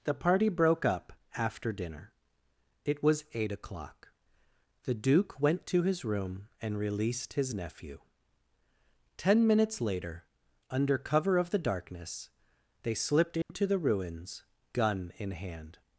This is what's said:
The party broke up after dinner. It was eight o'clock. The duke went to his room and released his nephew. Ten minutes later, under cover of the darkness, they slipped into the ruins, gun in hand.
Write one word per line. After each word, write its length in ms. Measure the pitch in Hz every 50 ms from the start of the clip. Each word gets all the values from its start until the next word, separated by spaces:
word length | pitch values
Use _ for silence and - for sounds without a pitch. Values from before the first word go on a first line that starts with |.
| _
The 100 | 151 139
party 340 | - - 175 180 190 220 220
broke 340 | 175 160 165 160 165 160 -
up 300 | 120 92 87 - - - _ _ _ -
after 340 | - 117 110 - - - 117
dinner. 400 | 104 98 92 82 78 76 98 - _ _ _ _ _ _ _ _ _ _ _ _ _ _ _
It 180 | - 147 147 147
was 220 | 151 156 147 - _ -
eight 160 | 117 110 101
o'clock. 600 | 101 - - - 98 85 76 - - _ - - _ _ _ _ _ _ _ _ _ _ _ _ _ _ _
The 100 | - 123
duke 440 | 107 107 131 139 180 202 - - -
went 280 | 139 147 170 - -
to 160 | - - 180 170
his 200 | 190 190 - -
room 440 | 110 107 101 95 92 92 95 101 - _ _
and 160 | - 107 104
released 580 | 104 104 104 104 101 110 117 127 - - - -
his 200 | 143 135 131
nephew. 480 | 123 98 87 78 - - - 73 69 - _ _ _ _ _ _ _ _ _ _ _ _ _ _ _ _ _ _ _ _ _ _ _ -
Ten 280 | - 185 214 226 226
minutes 360 | 220 214 214 220 220 - -
later, 420 | 120 107 95 92 87 87 82 85 _ _ _ _ _ _ _ _ _ _
under 260 | 131 131 139 139 139
cover 400 | 127 127 - 151 156 160 196 185
of 140 | 180 175 175
the 80 | - 185
darkness, 720 | 151 120 98 90 - - 85 85 85 - - - - - _ _ _ _ _ _ _ _ _ _
they 120 | - 117 113
slipped 420 | - - - 147 151 170 165 -
into 300 | 165 165 - 180 - 208
the 120 | 185 196 185
ruins, 680 | 165 127 107 98 92 87 85 82 87 - - - _ _ _ _ _ _
gun 400 | - 123 113 107 101 95 90 87 - -
in 140 | 104 98
hand. 480 | 90 80 98 92 82 80 80 78 82 _ _ _ _